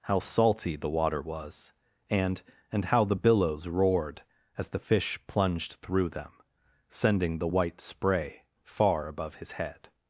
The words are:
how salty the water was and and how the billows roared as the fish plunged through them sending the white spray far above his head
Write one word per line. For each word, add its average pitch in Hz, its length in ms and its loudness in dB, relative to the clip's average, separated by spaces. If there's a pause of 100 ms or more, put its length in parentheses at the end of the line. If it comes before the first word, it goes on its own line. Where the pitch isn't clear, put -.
how 98 120 2
salty 104 580 2
the 73 140 -4
water 78 320 0
was 78 520 -10 (360)
and 92 320 0 (300)
and 101 140 -2
how 113 200 4
the 101 100 0
billows 87 540 2
roared 87 540 0 (360)
as - 120 -6
the - 100 -6
fish - 480 0
plunged 92 540 -2
through 92 280 0
them - 220 -10 (560)
sending 87 500 0
the 85 100 -2
white 87 340 0
spray 90 640 -2 (200)
far 82 440 0
above 78 280 -8
his - 160 -12
head - 360 -8 (220)